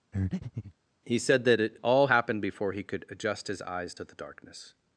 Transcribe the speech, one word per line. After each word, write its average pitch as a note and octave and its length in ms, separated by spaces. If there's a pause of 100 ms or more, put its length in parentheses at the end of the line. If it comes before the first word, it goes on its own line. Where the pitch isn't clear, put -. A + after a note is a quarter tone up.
(1040)
He A#2+ 120
said B2 260
that A#2 160
it G#2+ 220
all C3+ 260
happened A#2 380
before G2 300
he G2+ 100
could - 260
adjust G#2 380
his G2 160
eyes F2+ 320
to - 120
the - 120
darkness. - 580 (220)